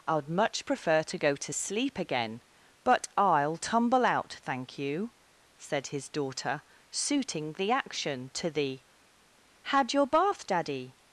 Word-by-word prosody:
"I'd 155 -2 +1
much 195 +8 +1
prefer 165 - +2
to 185 - -6
go 145 -3 +3
to 150 +1 -6
sleep 220 - -1
again, 120 -8 -2 0.4
but 250 - +4
I'll 165 -5 +4
tumble 235 +6 +3
out, 220 - +2
thank 130 +2 -7
you," 150 +11 -3 0.5
said 140 -4 -4
his 140 -2 -7
daughter, 135 -3 -4 0.3
suiting 165 - -1
the 195 +5 0
action 140 - -2
to 175 - -1
the. 140 -4 -3 0.8
"Had 275 -3 +3
your 280 0 +5
bath, 350 +8 +3
Daddy? 145 -8 -2
160 Hz, 140 wpm, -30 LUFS, 140-230 Hz, 0.8 s, your